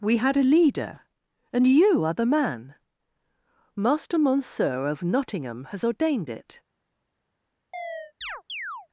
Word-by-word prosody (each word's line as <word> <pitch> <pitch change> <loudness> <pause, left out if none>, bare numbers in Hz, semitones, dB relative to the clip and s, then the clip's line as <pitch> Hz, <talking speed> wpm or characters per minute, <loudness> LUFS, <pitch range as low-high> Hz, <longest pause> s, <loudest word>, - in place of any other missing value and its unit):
"We 220 +3 +2
had 265 +4 +1
a 275 - +4
leader, 300 +3 +3 0.5
and 250 +1 +3
you 320 - +5
are 160 - 0
the 230 - -2
man! 185 - -1 1.0
Master 280 +11 0
Monceux 260 - 0
of 150 +3 -5
Nottingham 175 - -3
has 200 +2 -6
ordained 235 - -1
it. 115 -2 -11
235 Hz, 110 wpm, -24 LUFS, -, 1.0 s, you